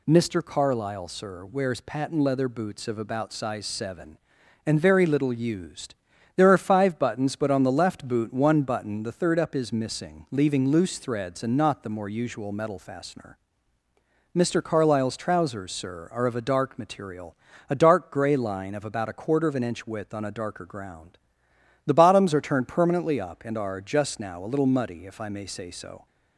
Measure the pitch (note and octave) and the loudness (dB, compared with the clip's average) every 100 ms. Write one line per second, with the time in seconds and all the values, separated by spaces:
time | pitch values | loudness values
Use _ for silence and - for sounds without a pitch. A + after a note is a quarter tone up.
0 | - E3+ - F3 - - C#3 A#2+ G2+ G2+ | 6 6 6 -4 -2 0 0 0 -4 -8
1 | F2 - G#2 F2+ G2 C3+ C3+ A#2+ - D3+ | -10 -12 -12 -12 -10 -4 -4 -4 -8 -8
2 | D3+ D#3+ C#3 C3 C3 A#2+ G#2+ G2+ - G#2+ | -4 0 0 0 -4 -4 -8 -8 -8 -8
3 | G#2+ A2+ G#2 - A2 G#2+ F#2+ - G#2 E2+ | -6 -6 -8 -8 -8 -8 -10 -8 -8 -10
4 | D2 D#2+ _ _ _ _ - D3+ F#3 F#3+ | -16 -20 _ _ _ _ 0 4 6 6
5 | F3 C#3+ C3 A#2 A#2 G2+ D#2+ D#2 - - | 4 2 0 -2 -4 -6 -10 -16 -20 -20
6 | _ _ _ - F#3+ F3+ - F#3+ G3 D#3+ | _ _ _ 6 8 8 6 4 4 2
7 | C3 A2+ C3+ - C#3+ C3+ C3 C3+ F#3 - | -2 2 -2 0 2 4 4 4 2 0
8 | C3 A#2+ A2+ B2+ D3 D#3 C3 A#2 G#2 G#2 | -2 -2 -2 2 4 4 2 -4 -4 -6
9 | A2 - F3 E3 D#3 C#3+ A#2 A2+ A2 - | -8 -4 0 0 0 -4 -4 -4 -4 -8
10 | E2+ D#2 - C3+ D3 C#3 C3 D#3+ F#3 - | -12 -16 -6 0 2 2 4 4 2 -4
11 | - A2 F#2 F2 A#2 C3 D#3 C#3 A2 G#2+ | -6 -4 -6 -6 -2 2 2 0 -6 -6
12 | G2+ A2 A#2+ A#2 G2+ G2+ A2 F#2+ - F2+ | -6 -6 -6 -8 -8 -8 -8 -10 -14 -16
13 | - - - - _ _ _ _ _ _ | -16 -18 -20 -20 _ _ _ _ _ _
14 | _ _ _ F3 F3 F3 - D#3+ D#3 C#3 | _ _ _ 0 2 2 2 4 6 4
15 | C3 - - F3 D#3+ A2+ F#2 - F#2+ F2 | 2 -2 0 0 0 -4 -10 -10 -10 -12
16 | E2 A#2 B2 A#2 A#2 C3+ C3 - - - | -10 -2 -2 -2 0 0 0 -6 -14 -12
17 | G2 F2+ E2+ _ _ - _ C3+ D#3+ F3 | -12 -12 -14 _ _ -20 _ 4 6 6
18 | - C#3 C#3 C#3+ A2+ F#2+ F#2+ G#2 G#2+ A#2 | 2 0 2 2 0 -4 -6 -8 -6 -6
19 | A2 - - D#3 D#3 C#3 A#2+ A2+ - G#2+ | -6 -6 0 2 2 -2 -4 -6 -8 -10
20 | F#2 G#2+ G#2 G#2 G#2+ - F2 G#2 G2 E2 | -8 -8 -8 -6 -8 -8 -14 -12 -12 -14
21 | E2+ _ _ _ _ _ _ _ - C#3+ | -20 _ _ _ _ _ _ _ 0 8
22 | E3+ G3 F#3+ D3 - C#3 A#2+ - E3+ F3 | 8 8 4 0 0 -2 0 0 2 2
23 | D#3+ C#3 F2+ E2+ A#2 A2 G2+ F#2+ G2+ D3 | -2 -4 -6 -10 -8 -6 -6 -8 -2 0
24 | C#3 - G2+ F2 G2 C#3+ C3+ C3 A2 E2+ | 0 -6 -10 -10 -6 0 2 2 -2 -10
25 | F#2+ - G#2+ G2+ G2 - F2+ - F#2 F#2 | -16 -10 -8 -8 -10 -12 -12 -14 -16 -16
26 | _ _ _ | _ _ _